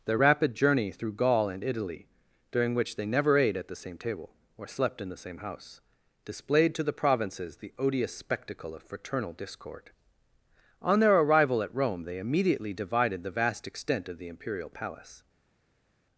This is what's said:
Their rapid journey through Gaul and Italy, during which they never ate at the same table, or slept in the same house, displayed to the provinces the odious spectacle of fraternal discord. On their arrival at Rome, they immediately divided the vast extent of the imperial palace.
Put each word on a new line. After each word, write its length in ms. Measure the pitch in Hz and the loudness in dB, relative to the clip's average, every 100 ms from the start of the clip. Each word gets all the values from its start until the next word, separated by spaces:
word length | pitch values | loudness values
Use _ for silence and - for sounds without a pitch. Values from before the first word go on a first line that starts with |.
Their 120 | - | 0
rapid 400 | 113 139 151 147 | 4 6 6 2
journey 380 | 110 139 139 101 | 4 4 4 0
through 220 | - 113 | -4 -8
Gaul 360 | 101 127 120 101 | 0 2 4 2
and 140 | 95 | -2
Italy, 440 | 117 117 95 80 - _ _ _ _ | -4 -4 -4 -8 -14 _ _ _ _
during 240 | 123 120 | 0 0
which 220 | 120 110 - | 0 -2 -4
they 100 | 104 | -2
never 320 | 123 147 143 | 0 4 4
ate 180 | 123 92 | 4 0
at 100 | - | -6
the 80 | |
same 220 | 90 92 85 | -10 -10 -8
table, 380 | 117 95 78 _ _ | -6 -6 -10 _ _
or 120 | - 104 | -16 -12
slept 340 | - 127 - | -2 -2 -2
in 80 | 95 | -10
the 80 | 87 | -8
same 220 | 92 82 | -12 -10
house, 420 | 101 85 - - _ _ _ _ | -10 -10 -16 -20 _ _ _ _
displayed 520 | - - - 147 165 | -12 -12 2 4 4
to 80 | 160 | 2
the 100 | 147 | -4
provinces 640 | 135 147 127 101 - 87 80 | 0 2 2 0 -4 -10 -10
the 160 | 98 - | -16 -2
odious 360 | 135 135 107 | 0 0 -2
spectacle 600 | - - 120 - 98 80 | -6 -6 -6 -6 -10 -10
of 80 | 80 | -12
fraternal 500 | _ 98 - 135 95 | _ -14 -6 -4 -4
discord. 560 | 80 98 - - 76 - _ _ _ _ _ _ _ _ _ | -8 -12 -12 -14 -14 -18 _ _ _ _ _ _ _ _ _
On 160 | 170 208 | 0 4
their 180 | 220 190 | 6 6
arrival 460 | 151 156 143 120 | 8 6 6 2
at 100 | 98 | 0
Rome, 300 | 123 131 90 | 0 0 -2
they 160 | 85 92 | -6 -6
immediately 560 | 107 160 185 147 107 | 0 2 2 0 -2
divided 480 | 92 95 120 120 95 | -6 -2 0 0 0
the 80 | 92 | -6
vast 360 | 98 117 107 98 | -2 -2 -2 -12
extent 400 | - - 120 90 | -8 -4 -4 -4
of 120 | 85 | -10
the 80 | 87 | -12
imperial 420 | 85 123 98 80 | -10 -8 -6 -8
palace. 540 | - 107 80 - - _ _ _ _ _ _ _ _ _ | -8 -10 -10 -18 -20 _ _ _ _ _ _ _ _ _